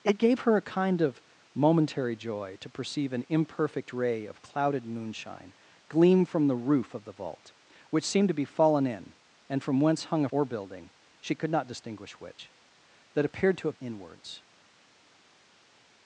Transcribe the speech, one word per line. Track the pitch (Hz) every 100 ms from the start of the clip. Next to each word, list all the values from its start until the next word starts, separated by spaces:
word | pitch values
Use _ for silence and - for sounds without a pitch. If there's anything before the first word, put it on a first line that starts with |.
It | 208 208
gave | 226 254
her | 240 214
a |
kind | - 190 190 180
of | 151 120 _ _ _
momentary | 123 147 165 151 - 123
joy | 113 113 104 98 95
to | 139
perceive | - 123 - 139
an | 127 120
imperfect | 160 156 - 151 139 -
ray | 123 123 113
of | 107 -
clouded | - 143 143 139
moonshine | 117 113 110 107 101 95 90 - _ _ _
gleam | 156 175 185
from | 175 170 143
the |
roof | 123 120 147 110
of | 113
the | 104
vault, | 101 90 - - _ _ - -
which | 156
seemed | - 196 196
to |
be | 147
fallen | 135 - 156 151 135
in, | 104 85 - _ _ _
and | 135
from | - 135
whence | 156 160
hung | - 160
a | 139
or | 143
building, | 139 113 98 92 - _ _ _
she | -
could | 156 160
not | 160 127
distinguish | 117 117 104 98 -
which, | 87 - - _ _ _ _ _ _
that | 151 147
appeared | - 190 180
to | 160
have | -
inwards. | 123 107 85 90 - - _ _ _ _ _ _ _ _ _ _ _ _ _ _ _ _